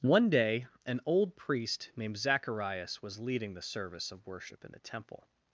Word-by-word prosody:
One 205 - +7
day, 115 +2 +4 0.2
an 125 0 -1
old 180 +4 +4
priest 125 -6 -2
named 110 -3 -5
Zacharias 105 -7 0
was 105 0 -9
leading 115 -4 -3
the 90 - -13
service 90 -3 -6
of 95 +3 -17
worship 90 -1 -12
in - - -17
the - - -19
Temple. - - -12
110 Hz, 175 wpm, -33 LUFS, 100-130 Hz, 0.2 s, One